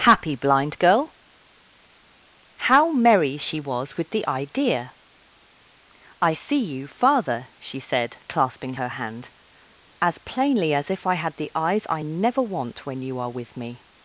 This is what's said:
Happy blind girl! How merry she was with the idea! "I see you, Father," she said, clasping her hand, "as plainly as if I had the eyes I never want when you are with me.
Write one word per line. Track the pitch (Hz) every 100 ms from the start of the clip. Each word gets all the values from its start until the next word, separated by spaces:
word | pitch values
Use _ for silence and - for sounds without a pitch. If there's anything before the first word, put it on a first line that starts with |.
Happy | - 220 160
blind | 135 139 135 147 -
girl! | 180 220 320 - - - - - - - - - - - - - -
How | - - 269 330
merry | 285 233 202 143 143
she | - 156
was | 139 123 135 -
with | 160
the | 220 -
idea! | 135 143 - 277 131 127 - - - - - - _ - _ _ - - -
"I | 170
see | 190 - 285
you, | 196 131 139
Father," | - 254 285 156 120 - -
she | - 135
said, | - 131 120 - -
clasping | 165 131 - 131 131
her | 123
hand, | 127 113 113 123 - - - - - - -
"as | 175 -
plainly | - 254 285 247 160
as | 143 147
if | 190 190
I |
had | 175 160 -
the | 151
eyes | 160 160 208 -
I | 160
never | 151 165 220 254
want | 233 180 120 - -
when | 131
you | 131 127
are | 123
with | 123 117 127
me. | 120 120 - -